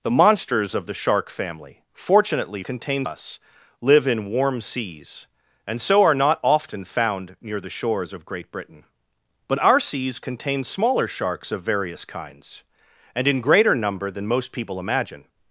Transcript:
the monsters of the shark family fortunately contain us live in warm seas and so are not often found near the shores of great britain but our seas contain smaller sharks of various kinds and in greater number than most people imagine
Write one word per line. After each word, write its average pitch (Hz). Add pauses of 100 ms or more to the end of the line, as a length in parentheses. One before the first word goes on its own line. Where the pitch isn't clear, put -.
the 113
monsters 131
of 92
the 101
shark 104
family 80 (120)
fortunately 123
contain 131
us - (440)
live 135
in 107
warm 131
seas 87 (400)
and 117
so 202
are 160
not 139
often 123
found 101
near 107
the 90
shores 101
of 82
great 90
britain 82 (600)
but 135
our 233
seas 131
contain 135
smaller 208
sharks -
of 95
various 98
kinds 71 (520)
and 131
in 135
greater 185
number 101
than 101
most 127
people 98
imagine 107 (260)